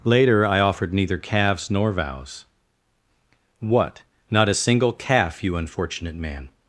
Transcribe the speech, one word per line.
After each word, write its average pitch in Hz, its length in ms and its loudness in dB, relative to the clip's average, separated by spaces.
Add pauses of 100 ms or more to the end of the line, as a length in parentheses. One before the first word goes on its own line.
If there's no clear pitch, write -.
Later 117 420 4
I 98 140 2
offered 95 340 0
neither 95 240 0
calves 101 520 -2
nor 104 240 0
vows." 67 520 -8 (1120)
"What, 107 440 0 (260)
not 107 200 4
a 98 40 2
single 120 420 2
calf, 104 500 -2
you 90 120 -2
unfortunate 82 600 -6
man?" 71 340 -10 (180)